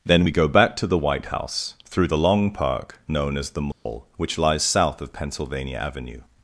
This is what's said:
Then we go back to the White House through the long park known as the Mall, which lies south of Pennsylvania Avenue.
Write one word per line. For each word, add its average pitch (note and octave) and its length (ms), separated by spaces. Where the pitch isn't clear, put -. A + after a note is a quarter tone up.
Then F2 200
we F2 80
go D#2 180
back G2+ 280
to - 120
the F2+ 100
White C#2+ 280
House - 480
through F2+ 180
the D#2 100
long G2+ 340
park - 560
known C#2+ 280
as C#2+ 160
the D#2 100
Mall, A1+ 440
which - 220
lies D#2 240
south E2 400
of C#2 100
Pennsylvania C2+ 680
Avenue. B1 480